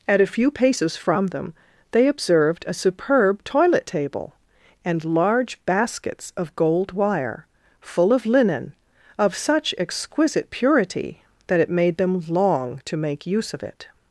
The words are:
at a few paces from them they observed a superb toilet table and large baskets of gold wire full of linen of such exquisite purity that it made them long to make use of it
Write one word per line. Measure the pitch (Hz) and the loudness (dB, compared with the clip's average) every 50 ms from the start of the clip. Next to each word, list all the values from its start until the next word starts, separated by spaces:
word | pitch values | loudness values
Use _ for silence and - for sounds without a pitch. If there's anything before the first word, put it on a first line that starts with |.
| _ | _
at | - 202 196 | 2 4 4
a | 196 | 4
few | 185 - 226 233 285 | 2 2 0 0 0
paces | - - 247 262 254 - 160 165 - | 2 2 2 2 2 2 -2 -4 -4
from | - - 190 160 170 196 | -2 -2 0 0 0 0
them | 185 - 139 - 165 - _ _ _ _ _ _ _ | -2 -4 -8 -10 -10 -14 _ _ _ _ _ _ _
they | - 226 254 | 2 2 2
observed | 277 285 - - - 175 160 147 151 170 - - | 2 2 -2 0 2 4 4 4 2 0 -2 -8
a | - 180 | -10 -8
superb | - - 190 185 - - - 277 262 202 190 196 - _ | -2 -2 -2 -2 -2 -2 0 2 4 4 2 0 -2 _
toilet | - - 277 339 359 330 - - | -2 0 2 4 4 2 0 -2
table | - - 156 143 139 - 104 - - _ _ _ _ _ _ _ _ _ _ _ | -2 -4 -4 -4 -4 -6 -8 -10 -10 _ _ _ _ _ _ _ _ _ _ _
and | 180 170 165 156 | -4 -4 -2 -2
large | 160 160 165 170 202 226 247 254 - - _ _ | 0 0 2 2 2 2 0 -2 -4 -10 _ _
baskets | - 180 196 233 - - - - - - - - - _ | -2 0 0 0 -2 -4 -10 -10 -10 -10 -10 -18 -12 _
of | - 180 147 _ | -8 -8 -8 _
gold | - 165 160 160 175 196 190 | 0 0 2 2 0 -2 -4
wire | 180 196 202 208 202 160 131 117 110 - - _ _ _ _ _ _ _ | -2 -2 -2 0 0 -2 -4 -6 -8 -10 -16 _ _ _ _ _ _ _
full | _ - - - 175 196 | _ -6 0 0 2 4
of | 247 262 - | 2 2 2
linen | 220 233 277 247 196 160 120 127 143 - _ _ _ _ _ _ _ _ | 2 4 4 4 4 0 -2 -6 -10 -16 _ _ _ _ _ _ _ _
of | - 208 196 185 | 0 0 0 0
such | - - - 294 311 302 - - | -2 -2 0 0 0 -2 -4 -4
exquisite | - 180 170 - - - - - - 320 302 - 160 - _ | -4 -6 -6 -6 -10 -10 -6 0 0 0 2 2 -2 -4 _
purity | - - 233 262 311 269 190 185 - - - - - _ _ _ _ _ _ | -6 -2 0 2 4 2 2 0 -4 -8 -8 -8 -10 _ _ _ _ _ _
that | - 185 170 | 0 2 2
it | 160 - | 2 2
made | 175 175 175 175 170 | 2 2 2 2 2
them | - 190 180 185 180 160 | 0 0 0 0 -2 -4
long | 165 165 180 202 196 170 131 127 123 123 135 _ | -2 0 2 2 2 2 0 -2 -6 -10 -12 _
to | - 175 | -8 -6
make | 156 156 151 143 143 - | -4 -4 -4 -6 -6 -6
use | 170 190 220 220 - | -4 -4 -4 -4 -6
of | - 135 | -10 -10
it | - 107 _ _ - - _ _ _ _ | -12 -14 _ _ -20 -20 _ _ _ _